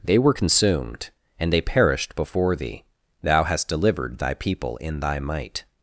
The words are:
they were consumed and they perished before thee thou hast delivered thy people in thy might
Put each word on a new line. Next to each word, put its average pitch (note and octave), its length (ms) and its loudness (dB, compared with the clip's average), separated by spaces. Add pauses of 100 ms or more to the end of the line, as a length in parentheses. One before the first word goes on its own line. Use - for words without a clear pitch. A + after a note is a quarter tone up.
they F#2+ 140 2
were C3+ 160 4
consumed E2+ 800 0 (280)
and E2 140 0
they E2+ 80 4
perished D#2 540 0
before F2+ 400 0
thee A#1 300 -8 (360)
thou D#2 220 4
hast D#2 240 -2
delivered D#2 520 0
thy C2+ 140 -2
people C2 440 -4
in D2+ 240 -6
thy D2 180 -2
might C#2 460 -8 (180)